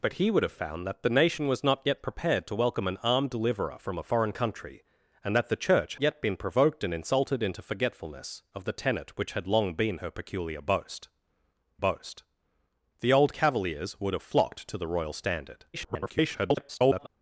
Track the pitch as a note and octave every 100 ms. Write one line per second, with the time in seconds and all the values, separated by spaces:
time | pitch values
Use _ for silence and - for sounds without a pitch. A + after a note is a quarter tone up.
0 | A2+ - G3+ G3 E2+ - D#2+ D#2+ F2+ -
1 | B2 B2 E3+ - C#3+ B2+ C#3 C3+ C#3 -
2 | - - E3+ A2 - G#2 A#2+ A#2 F#2+ F#2+
3 | A2+ B2+ C#3 B2 A2+ G#2 E2 - - F2+
4 | - A#2 G#2+ - A#2 - C#2+ B1+ _ _
5 | _ _ G2+ A2+ - A2 - E3+ D#2 -
6 | C#3+ - A2 F#2 G2 B2 D3+ - F#2+ E2+
7 | - C3 C#3 B2+ G#2 F2+ - G2 B2 -
8 | D#2+ - - - _ G2 F#2+ - C#3 G#2
9 | - - G2+ G#2+ F2 A2 G2 E2 A2 F#2+
10 | F2 - - G2 E2 D2+ D2 F#2+ - -
11 | - _ _ _ _ _ _ _ F#2+ E2+
12 | - - _ _ _ _ _ _ _ _
13 | A#2+ C3+ C#3+ - D#3 B2 F#2 D2 F2+ -
14 | G2 F#2 - C#3+ - - - G2 E2 F2
15 | D#2 - G2+ E2+ C#2 - - - - -
16 | F#2+ - D#3+ - F#2+ - - - C3 C3+
17 | - _